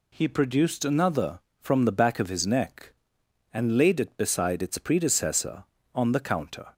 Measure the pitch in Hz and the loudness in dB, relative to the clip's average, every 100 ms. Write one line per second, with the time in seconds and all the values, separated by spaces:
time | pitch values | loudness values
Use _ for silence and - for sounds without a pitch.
0 | _ - 156 - 135 131 165 - 143 147 | _ -4 -2 0 0 2 0 -2 -2 2
1 | 185 143 80 85 _ _ - 131 117 98 | 2 0 -2 -6 _ _ 0 2 2 4
2 | 120 117 92 92 87 127 - - - _ | 2 2 -4 -2 0 0 -2 -10 -20 _
3 | _ _ _ _ _ 113 120 113 165 165 | _ _ _ _ _ -4 0 4 4 2
4 | 117 - 104 - 90 90 90 - - 170 | -4 -4 -4 0 -2 -2 -4 -6 -2 0
5 | 165 - 78 - 58 73 - _ _ 123 | 2 0 -2 -4 -6 -12 -20 _ _ -2
6 | 120 135 135 90 73 - - | 0 0 0 -4 -4 -14 -16